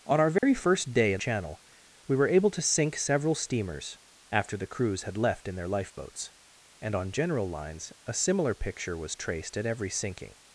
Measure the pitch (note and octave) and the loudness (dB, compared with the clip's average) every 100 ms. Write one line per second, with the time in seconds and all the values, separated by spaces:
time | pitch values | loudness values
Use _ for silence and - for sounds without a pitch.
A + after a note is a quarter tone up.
0 | - D3+ D#3+ F3 C4+ B3+ F3+ F#3+ C3 A#2+ | 2 4 4 4 4 4 4 2 2 4
1 | G#2+ F#2+ - A2 E2 D#2 - - - - | 4 2 0 -2 -4 -10 -16 -20 -20 -18
2 | - C3+ C#3+ F#3 G3+ F#3 - - D3+ - | 0 2 6 6 6 2 0 2 0 0
3 | - C#3+ D3+ D#3 - A#2+ F#2+ C#2+ - - | 0 2 2 0 0 -2 -2 -6 -10 -16
4 | - - - G#2+ - G2 G2 - A#2+ F#2 | -20 -20 -2 0 0 -6 -6 -2 0 0
5 | - G2 A#2 F#2 - F#2 F2 G2+ F#2+ - | -4 0 0 0 -6 -6 -2 -2 -2 -10
6 | C#2 - - - - - - - A2 G2+ | -12 -12 -14 -14 -20 -20 -20 -10 -4 -2
7 | F#2+ B2+ E3+ C#3 F#2+ D#2 D2+ D#2+ - - | -2 -2 0 0 -2 -4 -8 -10 -14 -12
8 | - A2+ - F#3+ C#3+ - G2+ - - E2+ | -8 -2 0 2 2 0 -4 -4 -6 -6
9 | D#2 - - E2 - G#2 A2+ A2+ F#2+ - | -6 -6 -4 -4 -4 -4 -4 -2 -4 -4
10 | G#2 F2+ G1+ - - | -6 -8 -14 -18 -20